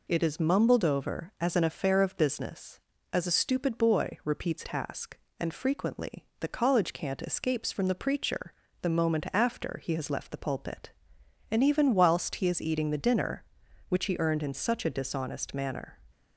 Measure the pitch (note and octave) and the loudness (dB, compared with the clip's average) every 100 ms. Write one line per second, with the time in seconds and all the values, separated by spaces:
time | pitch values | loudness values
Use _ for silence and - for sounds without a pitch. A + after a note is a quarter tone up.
0 | - E3+ E3 - D#3+ F#3+ A#3 B3 E3 C#3 | 0 0 0 2 2 4 6 6 4 2
1 | C#3 F2 D#3+ _ F3 F3+ D#3+ - F#3+ F#3+ | 0 -6 -8 _ 0 2 0 2 2 4
2 | F#3+ - D3 - - - - - _ _ | 2 2 0 0 -8 -8 -18 -20 _ _
3 | _ F3+ F3 - - C4 C4 A3+ A3+ F#3 | _ -2 0 -2 0 0 -2 2 2 4
4 | - - - D3 E3+ D#3 - C#3 - - | 0 -4 -4 -2 -2 -4 -4 -6 -6 -10
5 | - - _ _ E3 - C4 C#4 D3+ - | -14 -16 _ _ -4 0 -2 0 -4 -4
6 | - - _ _ E3 - B3+ C4 F3+ - | -8 -8 _ _ -8 0 2 4 0 -4
7 | C#3+ C3+ - - B3+ B3+ - - F#3 F#3 | -6 -4 -6 -4 -2 -2 -4 -2 0 0
8 | - C#4 - - - _ _ _ F3 E3 | -2 -2 -2 -6 -8 _ _ _ 0 2
9 | E3 D#3 - G3+ A#3+ - - - - D#3+ | 2 0 0 0 0 -2 -8 -6 -4 -4
10 | - C#3+ - - - C3+ - - - _ | -2 -4 -4 -6 -4 -4 -6 -10 -14 _
11 | _ - - _ - A3+ C#4 C#4+ C#4+ G3 | _ -20 -20 _ -4 2 4 4 4 6
12 | F3 E3+ - - F3+ F3 D#3+ D#3+ D3+ D3 | 6 4 -2 -2 -2 0 -2 0 0 0
13 | E3 D#3 - - - - - - - F3+ | 2 2 0 -6 -12 -20 -20 -20 -4 -2
14 | - F3+ D#3+ D#3 D3 C#3 - A#3 E3 C#3 | 0 0 0 0 -2 -4 -2 0 -2 -2
15 | C3+ C#3 C3 C3+ - C#3 C3+ - - - | -4 -4 -4 -6 -6 -4 -4 -4 -10 -18
16 | - _ _ | -20 _ _